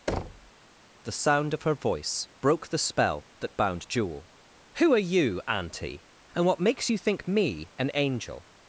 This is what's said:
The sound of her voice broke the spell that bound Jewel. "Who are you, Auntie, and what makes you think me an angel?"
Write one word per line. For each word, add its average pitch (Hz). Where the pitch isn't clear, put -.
The 110
sound 147
of 151
her 156
voice -
broke 156
the 165
spell 87
that -
bound 92
Jewel. 85
"Who 320
are 208
you, 156
Auntie, 85
and 175
what 175
makes 220
you 226
think 202
me 143
an 131
angel?" 131